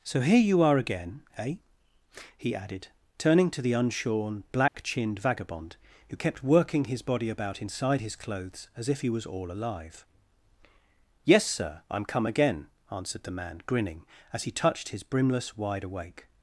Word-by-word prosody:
So 140 -3 -1
here 195 - +8
you 195 -7 +6
are 145 -3 +7
again, 90 -9 -4 0.2
eh?" - - -4 0.8
he - - -3
added, 95 0 -10 0.3
turning 170 +2 +6
to 145 - -5
the 125 -2 +1
unshorn, 110 -3 -1
black 130 +2 +2
chinned 110 -5 -2
vagabond, 90 -8 -4 0.3
who - - -9
kept - - -3
working 155 0 +5
his 125 -3 -5
body 120 -3 -1
about 100 -3 -6
inside 130 +7 -1
his 110 -1 -7
clothes 95 -4 -9
as 120 +3 -6
if 140 -1 0
he 130 - -2
was 115 -1 -3
all 95 -1 -8
alive." 100 -6 -8 1.2
Yes, - - +9
sir, - - -3
I'm 100 +1 -3
come 115 +1 -1
again," 115 - +2 0.3
answered - - -7
the 90 - -8
man, 85 -2 -9
grinning, 100 -10 -2 0.3
as - - -4
he - - -6
touched - - +1
his 105 -2 -9
brimless 130 -3 0
wide 100 -2 -4
awake. 90 -2 -11
115 Hz, 170 wpm, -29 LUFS, 95-130 Hz, 1.2 s, Yes